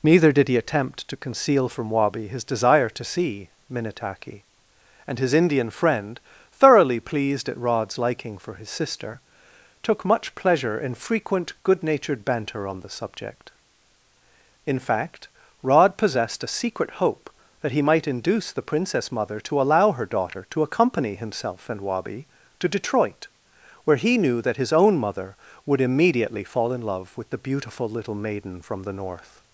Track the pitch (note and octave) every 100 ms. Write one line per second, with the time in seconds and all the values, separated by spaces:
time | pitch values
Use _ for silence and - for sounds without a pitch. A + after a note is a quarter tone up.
0 | D#3 F3 D#3 C#3 C3+ A#2+ - D3+ C3 -
1 | - C3+ C3 A2+ - C#3 B2+ - A2 A2
2 | G#2 G#2+ G#2 B2 - A#2 B2 D3+ A#2 -
3 | A#2+ - F3 G2+ F#2 _ _ B2 A2+ -
4 | G#2+ F#2+ - G2+ _ _ _ _ _ _
5 | - B2 C3 D3+ F3 C#3+ A2+ - E3 A#2+
6 | G2+ A#2+ _ - _ _ C4+ A#3 C#3+ A#2
7 | - D3 C#3 C#3 - - A#2+ A#2 A2 -
8 | B2 A#2+ A#2+ G2+ - F#2+ G#2 - - -
9 | G#2+ B2+ _ _ _ _ _ _ - G#3+
10 | F#3 A3 - - F#3+ E3 B2 G#2 C3 A#2+
11 | - A3+ - F#3+ E3+ - - F#3+ D#3 D3+
12 | - B2+ G2+ A#2+ G#2 A2 G2 F#2+ G2 -
13 | A2 - A2 - - _ _ _ _ _
14 | _ _ _ _ _ _ - C3 - A2
15 | D#3 - - _ _ _ C3 C#3+ F#3+ -
16 | G3+ C3 A2+ - - - A#3+ - - -
17 | F3 - - _ _ _ D3+ C#3 D3 D#3+
18 | D3+ B2 D#3 A3 - - - D3+ F#3 C3
19 | - A#2 G#2+ G#2+ - C#3+ C3+ D#3+ G#3 C3
20 | G#2 G#2+ F2+ F#2+ - D#3+ D3+ - A#3+ F3
21 | A#2 G2+ A2+ - G#2+ F#2+ - G#2+ G2 F#2
22 | F2+ G#2 D3 _ _ _ E3+ G3 - C4
23 | B2 - - _ _ _ - - - C#3
24 | F#3+ A#3+ D#3 A#2+ B2 A#2 B2+ D#3+ G#3 F3
25 | G#2 F#2+ F#2 - - - - C#3 B2+ C3
26 | F3 B2+ G#2+ A2 F#2 B2+ A#2 B2 A2+ F#2
27 | F#2 - A2+ B2+ C3+ C#3 A#2+ - A#2 A2+
28 | G#2+ G#2 G#2+ G#2 G2 F2+ - G2 G2 G2
29 | F#2+ F2 - - _